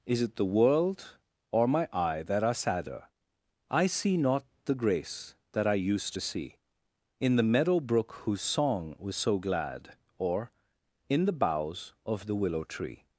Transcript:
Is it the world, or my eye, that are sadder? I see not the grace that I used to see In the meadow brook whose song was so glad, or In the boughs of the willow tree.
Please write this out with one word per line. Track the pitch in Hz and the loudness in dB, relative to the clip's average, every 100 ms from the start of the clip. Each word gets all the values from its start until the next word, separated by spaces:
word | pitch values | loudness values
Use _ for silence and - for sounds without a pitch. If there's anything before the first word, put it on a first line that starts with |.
Is | - 120 | 0 0
it | 117 | 0
the | - | 0
world, | 98 104 120 151 180 190 - - _ _ _ | 2 4 6 4 0 -4 -14 -20 _ _ _
or | 113 120 | 2 2
my | 151 170 | 2 0
eye, | 95 85 78 | -2 -2 -2
that | 80 101 | -2 0
are | 110 | 0
sadder? | 120 - 90 73 62 - _ _ _ _ _ _ | 0 -2 -2 -4 -12 -14 _ _ _ _ _ _
I | 143 | 0
see | 185 - 202 180 | 0 0 0 2
not | 131 135 - _ | 2 0 -4 _
the | - | -4
grace | 131 113 85 - - - _ _ | 0 2 0 -2 -14 -14 _ _
that | 107 104 | 0 2
I | |
used | 101 95 101 - | 2 0 0 -2
to | 95 | -6
see | - 90 69 _ _ _ _ _ _ _ | -6 -6 -8 _ _ _ _ _ _ _
In | 127 123 | 2 4
the | |
meadow | 110 123 160 180 | 4 4 4 0
brook | 127 117 110 - | 2 2 2 -6
whose | - 98 | -4 -4
song | - - 147 104 80 - | -2 0 0 0 -4 -8
was | 98 - | -8 -2
so | - 98 | 0 0
glad, | 95 87 73 64 - - _ _ | 0 -2 -4 -8 -16 -20 _ _
or | 92 90 117 _ _ _ _ _ _ | -2 -2 -4 _ _ _ _ _ _
In | 143 190 | 0 0
the | |
boughs | 156 87 78 76 90 - _ - | 2 0 0 -4 -8 -16 _ -6
of | 107 101 | -6 -2
the | 104 | -2
willow | 95 82 | 0 -2
tree. | 78 - 78 55 _ | -6 -8 -8 -8 _